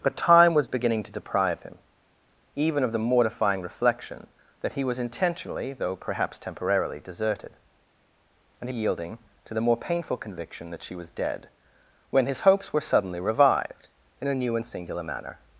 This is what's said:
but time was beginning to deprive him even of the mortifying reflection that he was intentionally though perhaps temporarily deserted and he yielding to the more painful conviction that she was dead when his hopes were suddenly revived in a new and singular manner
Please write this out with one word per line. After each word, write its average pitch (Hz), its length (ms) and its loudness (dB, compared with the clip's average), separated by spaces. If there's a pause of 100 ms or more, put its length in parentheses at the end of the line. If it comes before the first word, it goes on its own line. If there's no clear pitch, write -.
but 135 140 0
time 170 380 8
was 147 100 4
beginning 117 380 0
to - 80 -12
deprive 95 500 0
him - 140 -16 (800)
even 147 280 0
of 113 100 0
the 113 60 0
mortifying 110 640 2
reflection - 640 -2 (360)
that - 120 -4
he 139 100 -2
was 127 140 -2
intentionally 120 760 -4
though 95 240 -4
perhaps 98 420 -4
temporarily 90 600 -2
deserted 104 560 -6 (1040)
and 120 80 -6
he 127 40 -6
yielding 104 520 -4 (260)
to - 80 -10
the 110 80 0
more 117 160 4
painful 170 400 -2
conviction 85 540 -10
that 82 100 -10
she - 140 -10
was 87 160 -10
dead 71 360 -4 (600)
when 131 160 2
his 135 140 -4
hopes 196 340 4
were 151 80 2
suddenly 95 380 0
revived 110 680 2 (320)
in 139 80 -4
a 139 60 0
new 123 220 0
and 113 100 -2
singular 87 380 -6
manner 67 360 -8 (200)